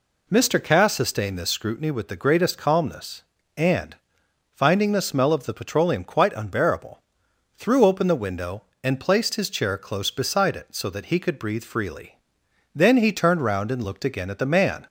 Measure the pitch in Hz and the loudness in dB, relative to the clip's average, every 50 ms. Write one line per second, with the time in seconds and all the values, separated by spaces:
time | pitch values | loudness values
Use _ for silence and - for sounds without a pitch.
0 | _ _ _ _ _ _ 170 233 247 - - - - - 151 175 208 208 - - | _ _ _ _ _ _ 2 2 4 4 0 0 2 4 4 4 4 4 2 -2
1 | 123 - - 120 101 98 95 90 85 - - - - 107 117 - 156 151 143 117 | -2 -2 0 -2 -2 -2 -4 -4 -4 -4 -4 -2 -4 -4 -4 -2 -4 -4 -4 -4
2 | 101 - 98 87 - 135 156 170 180 - - - - 147 156 170 160 107 76 - | -6 -8 -12 -2 2 2 4 4 2 0 -2 -2 0 2 2 2 0 -2 -6 -10
3 | - - - - _ _ _ _ _ _ _ - 156 180 165 98 76 76 - _ | -14 -16 -16 -18 _ _ _ _ _ _ _ -2 0 0 0 0 -4 -8 -16 _
4 | _ _ _ _ _ _ _ _ _ _ _ - 135 143 180 202 208 208 208 196 | _ _ _ _ _ _ _ _ _ _ _ 2 2 4 4 4 2 0 0 0
5 | - - - 135 127 147 160 147 - - - - - - - 147 170 180 139 92 | -2 -2 0 0 2 2 2 0 -2 -8 -8 -8 -12 -2 0 0 2 2 0 -4
6 | 87 - - 151 170 208 - - 107 98 87 113 156 170 104 - - - - _ | -6 -4 2 2 2 2 0 -6 -8 -4 -2 0 2 2 0 -2 -6 -18 -20 _
7 | _ _ _ _ _ _ _ _ _ _ _ _ - 196 254 285 226 190 190 190 | _ _ _ _ _ _ _ _ _ _ _ _ -2 0 4 6 6 6 6 2
8 | 190 180 170 127 104 95 92 87 90 87 95 104 _ _ _ _ - 131 135 131 | 2 0 2 0 0 -6 -4 -6 -6 -6 -8 -10 _ _ _ _ -2 -2 -2 0
9 | - - 190 226 226 - - - 196 - - - 120 101 98 95 - - 107 98 | 0 2 2 2 2 -2 -4 -4 -6 -6 -4 -2 -2 -2 -2 -4 -6 -8 -6 -4
10 | 101 - - - 123 - - 202 196 175 - 95 - _ - - - 104 90 101 | -4 -4 -4 -4 -4 -2 0 0 0 0 -2 -4 -12 _ -12 -8 -8 -6 -6 -8
11 | - - 170 180 - 185 147 127 - 107 107 117 - - - 117 104 87 76 - | -4 -2 -4 -2 -2 -4 -6 -4 -6 -4 -4 -6 -8 -6 -4 -4 -4 -4 -8 -12
12 | - - _ _ _ _ _ _ _ _ _ _ _ _ _ 135 165 220 262 254 | -18 -20 _ _ _ _ _ _ _ _ _ _ _ _ _ 2 4 6 6 4
13 | 214 220 190 - - 170 180 170 135 110 101 98 104 110 131 127 113 98 95 _ | 4 2 0 2 2 2 2 2 0 0 0 -2 -2 -4 -4 -4 -4 -6 -6 _
14 | - 135 - 98 90 95 98 - 135 135 160 190 190 127 80 73 - _ | -6 -6 -4 -4 -6 -6 -4 -4 -2 0 2 2 2 0 -2 -6 -12 _